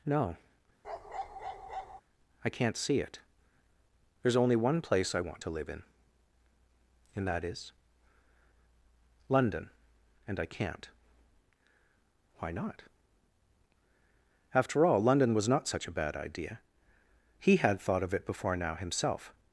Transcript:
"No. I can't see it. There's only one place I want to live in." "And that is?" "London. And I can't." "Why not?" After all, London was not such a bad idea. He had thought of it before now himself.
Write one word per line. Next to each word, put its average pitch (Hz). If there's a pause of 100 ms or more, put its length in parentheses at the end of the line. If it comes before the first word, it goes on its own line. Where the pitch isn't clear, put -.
"No. 139 (2000)
I 117
can't 117
see 139
it. - (1000)
There's 123
only 123
one 131
place 95
I 92
want 85
to -
live 78
in." 76 (1300)
"And 98
that 87
is?" - (1600)
"London. 107 (580)
And 98
I 82
can't." - (1500)
"Why 82
not?" 123 (1700)
After 139
all, 127
London 120
was 107
not 143
such -
a 85
bad 73
idea. 78 (800)
He 196
had 101
thought 92
of 95
it 90
before 92
now 85
himself. 90 (180)